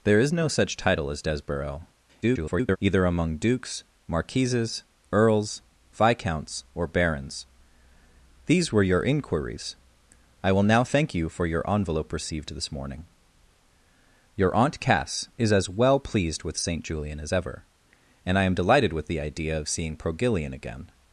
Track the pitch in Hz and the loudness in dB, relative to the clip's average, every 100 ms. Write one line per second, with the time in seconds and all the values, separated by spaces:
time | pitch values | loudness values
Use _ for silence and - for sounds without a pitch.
0 | 104 104 143 170 165 - 98 - 98 85 | 4 4 4 0 0 0 0 0 0 0
1 | 71 73 80 76 - 71 71 71 82 _ | -2 -6 -4 -4 -4 -6 -6 -8 -14 _
2 | _ _ 113 127 78 90 123 95 95 92 | _ _ 0 0 0 -2 0 2 4 6
3 | 90 87 82 78 113 127 - - _ _ | 4 4 0 0 0 0 -2 -14 _ _
4 | - 82 - 131 127 123 117 - _ _ | -4 -2 0 -2 0 0 -2 -6 _ _
5 | _ 101 113 107 104 - _ _ _ - | _ 4 4 4 0 -10 _ _ _ 2
6 | 110 120 87 78 - - - 80 82 90 | 2 2 -2 -6 -6 -14 -12 -6 -2 2
7 | 87 71 69 - - _ _ _ _ _ | 2 0 -8 -14 -18 _ _ _ _ _
8 | _ _ _ _ - 175 165 110 95 90 | _ _ _ _ 2 2 4 4 4 4
9 | - 147 - 80 62 - - - _ _ | 2 0 0 -4 -4 -8 -12 -14 _ _
10 | _ _ _ _ 95 95 101 113 127 143 | _ _ _ _ 2 4 4 4 4 0
11 | 156 92 80 - 87 82 - 104 87 78 | 0 -2 -4 -2 -2 0 0 -2 0 -2
12 | 76 80 - 78 73 71 - 71 69 67 | -4 -8 -6 -8 -8 -10 -8 -8 -10 -12
13 | 87 _ _ _ _ _ _ _ _ _ | -16 _ _ _ _ _ _ _ _ _
14 | _ _ _ - 92 - 143 - - 92 | _ _ _ 0 2 4 2 0 2 2
15 | - - - - 113 101 92 92 127 139 | 0 -10 -12 -2 2 2 0 0 2 2
16 | - 110 82 76 80 - - 82 - 80 | 0 -2 -2 -4 -8 -6 -6 -6 -6 -8
17 | 73 76 76 92 82 - _ _ _ _ | -6 -10 -4 -4 -4 -12 _ _ _ _
18 | _ _ - 95 92 90 90 143 104 80 | _ _ 0 2 2 2 4 4 4 -2
19 | - 80 76 73 78 78 76 - 80 78 | -4 -4 -4 -6 -4 -4 -4 -6 -6 -4
20 | 85 80 123 98 71 65 64 62 95 _ | -6 -2 -2 -2 -4 -10 -12 -12 -16 _
21 | _ | _